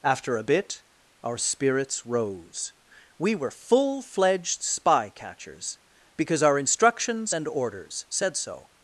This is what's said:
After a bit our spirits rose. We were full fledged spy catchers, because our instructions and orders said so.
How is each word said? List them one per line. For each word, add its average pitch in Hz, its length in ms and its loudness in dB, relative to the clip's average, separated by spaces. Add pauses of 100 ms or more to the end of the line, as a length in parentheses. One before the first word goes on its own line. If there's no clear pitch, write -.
After 131 340 0
a 110 60 -4
bit 147 420 0 (380)
our 120 160 -6
spirits - 680 -2
rose. 104 680 -4 (440)
We 208 180 2
were 135 160 -4
full 269 500 2
fledged 185 600 0
spy 123 520 2
catchers, - 640 -14 (380)
because 160 280 0
our 143 160 6
instructions 226 760 0
and 156 160 -2
orders 110 600 -4
said 190 260 -2
so. 71 340 -8 (140)